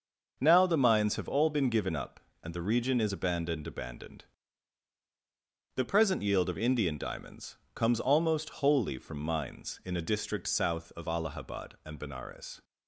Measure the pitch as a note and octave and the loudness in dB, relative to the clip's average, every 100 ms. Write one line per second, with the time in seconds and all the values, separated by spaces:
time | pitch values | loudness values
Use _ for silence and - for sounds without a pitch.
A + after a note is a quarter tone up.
0 | _ _ _ _ C#3+ F3 F#3 D#3+ B2+ A2 | _ _ _ _ 6 6 6 4 6 6
1 | G#2+ - F2 C3+ D#3 D3+ C3+ A2 F#2 D#2 | 4 -2 -2 0 2 2 2 2 0 -2
2 | - - _ _ F2+ E2+ F2+ A#2+ A#2+ B2 | -4 -12 _ _ -8 -4 0 0 2 0
3 | G#2+ F#2 F2+ F2 D#2+ D#2+ D2 C#2+ B1 A#1 | 0 0 0 0 -2 -4 -4 -6 -8 -10
4 | - - - _ _ _ _ _ _ _ | -12 -14 -20 _ _ _ _ _ _ _
5 | _ _ _ _ _ _ _ - B2 G3+ | _ _ _ _ _ _ _ -6 0 2
6 | G#3 D3+ G2+ G2 F2+ E2+ A#2 B2+ F2+ D2+ | 2 2 2 2 2 0 0 2 0 0
7 | C2+ A1 G1+ G1+ - - _ - A#2 A2+ | -6 -6 -10 -14 -16 -18 _ -2 0 2
8 | B2+ D3 E3+ D#3 - - C#3 D3 E2+ C2 | 2 2 2 -2 -4 0 2 4 2 -4
9 | - D2 D#2 D#2+ B1+ G1+ - - F#2 F2+ | -6 -4 0 0 -2 -8 -14 -10 -4 -4
10 | E2 G#2+ - G#2 - - F#2 E2+ - - | 0 -2 -2 -4 -4 0 0 0 -6 -8
11 | E2 E2+ D#2+ D2+ D2 A1 G1+ - D#2 D2+ | -2 -2 -2 -6 -8 -8 -10 -14 -12 -8
12 | C#2 C2 G#1+ G1+ - - _ _ | -8 -8 -10 -12 -14 -16 _ _